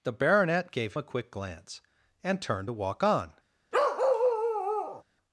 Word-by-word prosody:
The 125 Hz, -, -2 dB
baronet 175 Hz, -, +4 dB
gave 115 Hz, -1 st, -4 dB
a 150 Hz, -, -2 dB
quick 120 Hz, -2 st, -7 dB
glance, 95 Hz, -5 st, -11 dB, 0.4 s
and 190 Hz, 0 st, -1 dB
turned 95 Hz, -, -4 dB
to -, -, -5 dB
walk 100 Hz, -, -5 dB
on. 210 Hz, +1 st, +2 dB
125 Hz, 125 wpm, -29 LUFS, -, 0.4 s, baronet